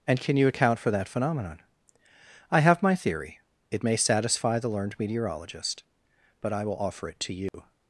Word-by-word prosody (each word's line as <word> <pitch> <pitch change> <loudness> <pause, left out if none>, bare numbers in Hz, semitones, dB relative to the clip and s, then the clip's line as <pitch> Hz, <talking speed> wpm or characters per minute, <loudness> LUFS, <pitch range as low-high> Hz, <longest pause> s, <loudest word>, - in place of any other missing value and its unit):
"And 130 0 +3
can 145 0 0
you 135 0 +6
account 120 -3 +3
for - - 0
that 100 -2 -1
phenomenon?" 125 - -3 0.9
"I - - +6
have 170 +3 +6
my 190 -1 +5
theory. 195 +2 -5 0.3
It - - -4
may 115 -1 +2
satisfy 115 +1 +3
the 120 - -3
learned 100 -1 -4
meteorologist, 110 0 -4 0.6
but 110 - -4
I 105 0 -3
will 105 -1 -4
offer - - -5
it - - -15
to - - -4
you." 95 +1 -8
115 Hz, 180 wpm, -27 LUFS, 105-135 Hz, 0.9 s, you